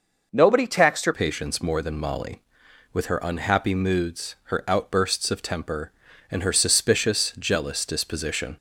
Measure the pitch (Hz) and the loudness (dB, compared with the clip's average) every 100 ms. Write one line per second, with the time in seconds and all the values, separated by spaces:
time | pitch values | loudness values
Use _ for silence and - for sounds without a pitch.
0 | _ _ _ 120 180 247 247 - 156 - | _ _ _ 6 6 6 2 4 4 4
1 | 170 - 82 - 73 - 85 80 80 76 | -2 0 -2 -2 -6 -4 -2 -2 -2 -4
2 | 73 69 - - _ _ - - _ - | -4 -4 -6 -12 _ _ -20 -20 _ -6
3 | - 87 87 87 101 98 98 92 92 92 | -2 -2 -2 -4 2 2 2 0 2 2
4 | 85 85 - - - 92 - 95 - 95 | 0 -6 -12 -12 -6 -4 0 0 2 0
5 | 95 - - 98 - 85 80 78 80 _ | 0 -2 -2 -4 -4 -6 -4 -6 -8 _
6 | - - _ 95 92 - 90 - - 107 | -20 -20 _ -2 0 2 4 2 4 2
7 | 113 104 - - - 90 71 - - - | 2 0 -4 -4 -2 -2 -2 -6 -4 -4
8 | - 78 76 - 64 78 | -4 -4 -4 -4 -8 -10